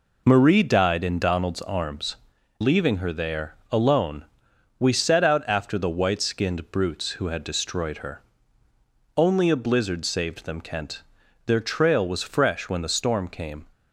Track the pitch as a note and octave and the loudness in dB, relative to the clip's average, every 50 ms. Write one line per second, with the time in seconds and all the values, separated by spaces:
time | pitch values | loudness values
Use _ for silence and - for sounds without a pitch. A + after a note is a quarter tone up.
0 | _ _ _ _ _ B2+ B2+ C3 C3 D3+ F#3 G#3+ G3 B2+ A#2+ G2 F#2+ F2 E2+ E2+ | _ _ _ _ _ 6 8 8 8 8 6 6 4 4 4 4 4 4 2 0
1 | F2+ F2+ F2 E2+ F#2 F2 F2+ F2+ F2+ F2+ D#2+ - - - G2 F2+ E2 D2 D2 D2+ | 0 -2 -2 0 2 2 2 2 0 -2 -4 -6 -8 -4 -4 -4 -4 -4 -6 -8
2 | - - - _ _ _ _ _ _ _ _ _ G#2 B2+ E3 G3+ F3+ D3 G#2 F2 | -10 -10 -10 _ _ _ _ _ _ _ _ _ 0 2 2 2 2 0 -2 0
3 | F#2 F2 D#2+ D#2+ E2 D#2+ D#2+ D#2 D#2 D#2 - - _ _ - A2+ A2+ C3 D3 C3 | -4 -4 -4 -4 -4 -4 -4 -4 -6 -8 -12 -20 _ _ 0 2 4 4 2 2
4 | F2+ D#2 D2 D2 - _ _ _ _ _ _ _ _ _ _ _ B2 C3 A#2+ - | 0 -2 -6 -12 -14 _ _ _ _ _ _ _ _ _ _ _ 2 2 2 2
5 | - - E3 E3+ F3 D#3 D3+ D3+ - - G#2 G2+ - - - G2 F2+ F2+ E2 F2 | 2 2 2 4 4 2 2 2 0 -2 -2 -2 -2 -2 -4 -2 -2 -2 0 0
6 | F#2 F#2 G#2 G2+ - - - - G#2 F#2 F2+ E2 D#2+ _ - G2 F#2+ F2 D2+ - | 0 0 0 -2 -4 -6 -4 -2 -2 -2 -2 -4 -8 _ -2 -2 -2 -2 -2 -6
7 | - - - - F#2+ E2+ E2 E2 D2+ - D#2+ - - - - F2+ E2+ D#2 D2+ - | -10 -10 -6 -6 -6 -4 -4 -6 -8 -6 -6 -6 -6 -6 -6 -6 -6 -6 -8 -10
8 | - C#2+ C2+ - _ _ _ _ _ _ _ _ _ _ _ _ _ _ _ _ | -12 -12 -12 -14 _ _ _ _ _ _ _ _ _ _ _ _ _ _ _ _
9 | _ _ _ - D#3+ F#3 F#3+ F#3+ F3+ E3+ D#3 C3 A#2 A#2+ A#2+ B2 A2+ G2 F2+ E2+ | _ _ _ 2 2 4 4 2 4 2 2 2 2 2 2 2 2 0 -4 -4
10 | D#2+ - - F#2 E2+ E2 D#2+ - - - D#2+ D#2+ - - - D#2+ D2+ - - - | -4 -4 -4 -2 -4 -4 -6 -10 -10 -10 -10 -10 -10 -8 -8 -8 -8 -8 -12 -16
11 | - _ _ _ _ _ _ _ _ - A#2 A2+ A2 - - - D#3 E3 D#3 A#2 | -16 _ _ _ _ _ _ _ _ 0 0 0 0 -4 0 2 2 2 4 2
12 | F#2+ F2 F2+ F2 - - - D3 C#3 A2+ E2 - - - F#2+ F2 E2 D#2 - - | 0 -2 -4 -6 -8 -4 0 0 0 0 0 -4 -6 -6 -4 -4 -4 -4 -6 -4
13 | - B2 A#2 G#2 F#2 E2 - - E2+ D2+ D2+ D#2 D#2+ - _ _ _ _ | -2 -2 -2 -2 -4 -6 -8 -10 -10 -10 -10 -12 -16 -20 _ _ _ _